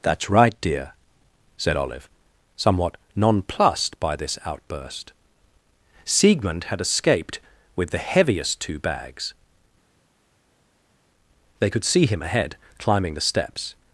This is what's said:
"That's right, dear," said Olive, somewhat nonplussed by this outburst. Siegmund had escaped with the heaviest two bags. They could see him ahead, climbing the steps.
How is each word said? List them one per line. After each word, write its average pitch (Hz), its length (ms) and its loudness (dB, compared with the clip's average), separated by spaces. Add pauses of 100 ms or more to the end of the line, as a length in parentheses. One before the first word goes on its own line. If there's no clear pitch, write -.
"That's - 260 -2
right, 113 320 6
dear," 71 320 -4 (640)
said 76 200 0
Olive, 64 320 -6 (480)
somewhat 90 400 2 (200)
nonplussed 107 840 0
by 78 160 -2
this 76 300 -6
outburst. - 680 -10 (920)
Siegmund 107 600 2
had 98 160 -6
escaped - 580 0 (360)
with 87 160 -2
the 101 60 -4
heaviest 117 640 0
two 78 200 -8
bags. 65 540 -8 (2250)
They 104 100 2
could - 160 -2
see 180 220 4
him 87 160 -2
ahead, 90 340 -2 (220)
climbing 95 360 0
the 76 80 -8
steps. - 540 -4 (180)